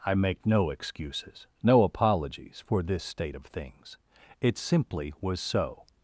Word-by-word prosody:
I 95 -1 +2
make 95 -2 0
no 110 -3 +4
excuses, 75 -4 -9
no 120 0 +8
apologies 100 - 0
for - - +1
this 90 -1 -3
state 70 - -6
of 70 - -14
things. - - -13 0.4
It 120 -5 +2
simply 75 - -1
was 95 -3 -3
so. - - -2
95 Hz, 150 wpm, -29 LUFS, 80-110 Hz, 0.4 s, no